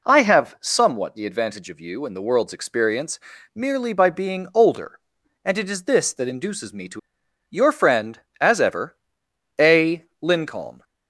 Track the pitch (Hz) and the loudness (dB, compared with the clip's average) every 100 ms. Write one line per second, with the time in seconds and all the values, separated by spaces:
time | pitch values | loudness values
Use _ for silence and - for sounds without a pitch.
0 | - 285 214 170 127 - - - 233 113 | 4 4 6 4 4 -12 -4 2 2 0
1 | 87 107 104 95 110 104 90 78 85 101 | -6 -6 -6 -4 -4 -6 -18 -16 -12 -10
2 | 143 92 104 123 98 90 - 120 110 110 | -8 -8 -2 0 -2 -8 -8 -2 0 -2
3 | 160 - - - _ 214 269 269 240 196 | -8 -12 -16 -20 _ -8 -6 -4 -4 2
4 | 185 170 190 185 185 226 214 - - _ | 2 2 -6 -6 -2 4 4 2 -12 _
5 | _ _ _ _ 190 196 196 196 180 240 | _ _ _ _ -6 -4 -6 -6 0 0
6 | - - 127 127 196 - 107 98 92 - | 0 -4 -6 -4 -8 -8 -12 -14 -14 -16
7 | _ _ _ _ _ - 294 - 165 120 | _ _ _ _ _ 0 0 4 4 4
8 | 110 113 _ _ 165 220 101 87 139 _ | -2 -14 _ _ 2 4 0 0 -10 _
9 | _ _ _ _ _ - 156 165 160 165 | _ _ _ _ _ 2 4 6 2 -4
10 | _ _ 160 170 156 104 65 62 _ _ | _ _ -2 -2 -2 -10 -12 -16 _ _